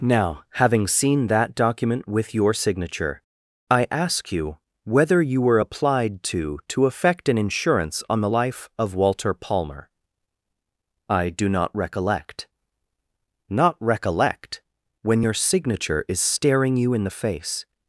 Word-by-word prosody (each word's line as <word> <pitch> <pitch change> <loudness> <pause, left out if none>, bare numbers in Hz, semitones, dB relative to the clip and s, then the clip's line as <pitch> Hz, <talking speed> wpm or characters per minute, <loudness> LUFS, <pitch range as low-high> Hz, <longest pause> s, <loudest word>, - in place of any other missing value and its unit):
Now, 105 -11 +1
having 115 -5 +3
seen 140 +5 +3
that 110 +2 +2
document 120 +1 -1
with 110 +1 -3
your 105 0 +2
signature, 95 -6 -3 0.5
I 125 -1 +5
ask 170 - -1
you 80 -4 -5 0.3
whether 155 - +4
you 130 -5 0
were 120 -2 +5
applied 115 -4 -1
to 75 -5 -4
to 135 +1 +2
effect 175 +6 0
an 135 - +4
insurance 95 -6 0
on 110 0 0
the 100 - 0
life 120 +3 -2
of 110 -4 -2
Walter 95 +1 +1
Palmer? 80 -8 -5 1.2
I 90 -1 0
do 100 +4 -2
not 90 -4 0
recollect. - - -4 1.0
Not 175 +2 +3
recollect! 110 -6 -1 0.4
when 115 +1 +2
your 110 -1 +1
signature 115 - 0
is 90 -1 -2
staring 135 - +3
you 125 0 +1
in 110 -4 -1
the 95 - -4
face? - - -5
110 Hz, 140 wpm, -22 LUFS, 95-125 Hz, 1.2 s, I